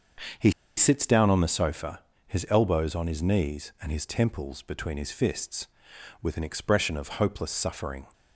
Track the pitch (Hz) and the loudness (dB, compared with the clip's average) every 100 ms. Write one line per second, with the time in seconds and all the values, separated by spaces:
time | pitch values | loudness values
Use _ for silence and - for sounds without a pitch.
0 | _ - - - 113 - _ - - 139 | _ -14 -14 2 2 2 _ 0 2 2
1 | - 113 104 95 82 - 82 71 76 78 | 4 6 8 6 4 2 0 -2 -10 -10
2 | _ _ _ 90 - 107 104 80 80 85 | _ _ _ -4 2 2 4 2 0 -2
3 | 82 76 87 101 73 73 - _ 78 76 | -4 -2 0 2 0 -6 -12 _ -6 -6
4 | - - 117 - 69 67 - 76 87 73 | -4 -2 -2 -2 -10 -12 -12 -8 -6 -6
5 | 71 - 107 - - - - _ - - | -8 -2 -2 -2 -10 -12 -14 _ -20 -20
6 | - - 85 80 80 - - 104 - 76 | -20 -6 -6 -4 -6 -6 0 2 2 -4
7 | 71 - 104 - 78 - 87 - 80 67 | -6 0 -2 0 -8 -4 -6 -6 -8 -10
8 | 67 _ _ | -14 _ _